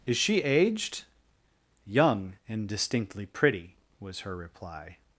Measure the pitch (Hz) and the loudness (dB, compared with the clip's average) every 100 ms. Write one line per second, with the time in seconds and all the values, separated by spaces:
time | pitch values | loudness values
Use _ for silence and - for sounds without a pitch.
0 | - 120 - 208 147 143 208 214 - - | 0 0 2 2 4 4 4 2 -6 -10
1 | - _ _ _ _ _ _ _ - 113 | -16 _ _ _ _ _ _ _ 0 4
2 | 156 104 95 95 - 110 104 107 - 123 | 4 4 -4 -12 -8 -6 -4 -4 -2 -2
3 | 104 98 101 - 147 101 85 _ _ _ | -2 -10 -12 2 2 2 -10 _ _ _
4 | 98 90 98 90 82 - 92 78 85 90 | -14 -12 -10 -10 -12 -14 -14 -14 -16 -20
5 | _ | _